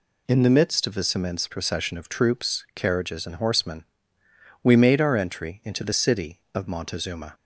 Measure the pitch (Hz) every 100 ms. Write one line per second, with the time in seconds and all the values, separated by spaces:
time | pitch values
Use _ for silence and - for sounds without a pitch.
0 | _ _ - 131 123 131 170 - - 98
1 | 90 98 90 87 - 92 - 85 - 87
2 | - - 117 120 - - - - 101 90
3 | 87 80 90 85 113 113 - 80 _ _
4 | _ _ _ _ - _ 127 120 123 139
5 | 151 117 90 - 80 98 110 95 107 104
6 | - 113 80 - _ - 95 82 85 87
7 | 95 85 76 -